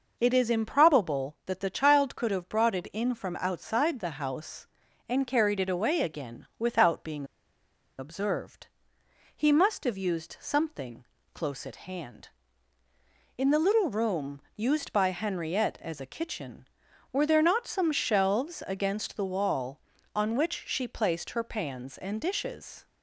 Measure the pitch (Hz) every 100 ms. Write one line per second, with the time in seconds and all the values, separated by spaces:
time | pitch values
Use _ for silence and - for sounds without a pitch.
0 | _ _ 240 254 226 226 214 - 320 285
1 | 165 139 135 _ - 185 190 - 285 294
2 | 277 - 226 190 175 214 226 190 - 220
3 | 247 233 - 175 185 175 - 226 320 262
4 | 170 143 139 135 - - - _ _ _
5 | - 262 262 254 208 202 185 180 226 349
6 | 180 156 123 117 - _ 233 240 180 156
7 | 160 151 139 _ _ _ _ _ _ -
8 | 143 180 208 151 92 - - _ _ _
9 | _ _ _ _ 302 294 392 - 254 190
10 | 185 170 - - - 294 320 - 127 117
11 | - _ _ - 151 139 135 - - 185
12 | 123 110 - _ _ _ _ _ _ _
13 | _ _ _ - 269 302 330 440 339 202
14 | 226 175 139 143 _ - 226 302 - 208
15 | 185 180 208 185 160 185 190 - - 156
16 | 135 - 330 - 131 - 131 _ _ -
17 | _ 269 294 311 320 427 - - 339 294
18 | - 202 190 208 302 330 - 190 196 208
19 | - - 196 185 202 143 127 143 _ _
20 | _ - 214 233 339 - - - 247 -
21 | 202 170 - 233 226 226 156 127 127 -
22 | 196 214 320 - 139 78 - - _ _